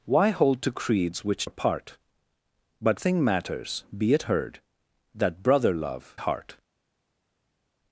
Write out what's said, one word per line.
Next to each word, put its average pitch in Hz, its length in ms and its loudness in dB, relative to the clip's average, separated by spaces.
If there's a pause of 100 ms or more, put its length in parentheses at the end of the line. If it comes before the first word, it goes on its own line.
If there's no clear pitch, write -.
Why 165 240 4
hold 139 340 2
to 131 80 0
creeds 90 520 -2
which 101 240 -2
apart? - 540 -4 (840)
But 107 180 2
thing 180 280 0
matters, 90 600 -2 (120)
be 107 180 2
it 156 100 0
heard, 78 380 -4 (520)
That 95 300 -2
brother 123 320 4
love 71 400 -6
heart. - 420 -6 (1300)